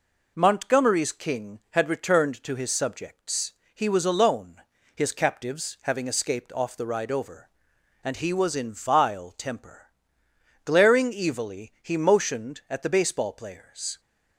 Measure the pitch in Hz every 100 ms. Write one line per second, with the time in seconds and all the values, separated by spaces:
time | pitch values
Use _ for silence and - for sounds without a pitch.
0 | _ _ _ - 180 202 - 269 254 185
1 | 147 - 165 123 104 107 _ 170 156 160
2 | - 180 147 127 - 127 127 - 131 -
3 | 90 _ - - - _ _ _ 214 190
4 | 175 180 226 123 90 85 _ _ _ -
5 | 147 - 151 - 123 151 - - - 131
6 | 127 120 - 123 - 127 123 - 117 113
7 | 113 139 117 80 _ _ _ _ _ _
8 | 131 131 170 180 185 143 117 104 - 147
9 | 127 98 90 - 139 117 90 - _ _
10 | _ _ _ _ _ _ - 160 208 254
11 | 254 202 175 120 110 95 110 _ - 165
12 | 160 202 - 120 117 147 _ 131 156 185
13 | 175 - 107 - 107 87 - - - -
14 | _ _ _